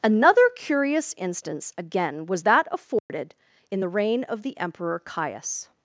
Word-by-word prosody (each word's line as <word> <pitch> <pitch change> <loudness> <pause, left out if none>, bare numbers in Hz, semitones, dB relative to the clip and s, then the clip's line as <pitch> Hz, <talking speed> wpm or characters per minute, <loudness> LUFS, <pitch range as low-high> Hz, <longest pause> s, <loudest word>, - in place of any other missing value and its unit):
Another 245 - +7
curious 300 - 0
instance, 175 -5 -7
again, 165 -3 -3
was 180 -1 -4
that 320 +10 +6
afforded 365 +4 -5 0.4
in 195 -1 -2
the 190 - -1
reign 215 +7 0
of 230 -3 -6
the 270 +4 -8
Emperor 170 -1 -4
Caius. - - -6
210 Hz, 145 wpm, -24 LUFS, 175-290 Hz, 0.4 s, Another